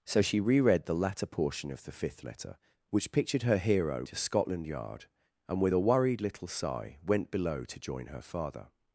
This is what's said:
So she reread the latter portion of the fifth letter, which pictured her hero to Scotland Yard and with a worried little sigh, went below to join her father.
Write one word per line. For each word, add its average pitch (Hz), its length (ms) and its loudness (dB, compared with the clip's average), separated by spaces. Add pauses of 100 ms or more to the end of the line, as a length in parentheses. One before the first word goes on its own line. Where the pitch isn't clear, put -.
So - 160 4
she 104 180 2
reread 113 460 4
the 82 100 0
latter 95 300 -2
portion 73 460 -2
of 65 140 -12
the - 60 -10
fifth - 320 -8
letter, 55 340 -12 (320)
which - 220 0
pictured 143 320 2
her 117 140 4
hero 85 480 2
to - 100 -14
Scotland 92 500 -2
Yard 58 420 -8 (420)
and 95 120 0
with 95 120 4
a 90 80 4
worried 123 420 2
little 98 260 -6
sigh, 62 580 -6
went 101 260 2
below 82 320 -2
to - 160 -12
join 64 280 -8
her 64 140 -12
father. 73 460 -8 (260)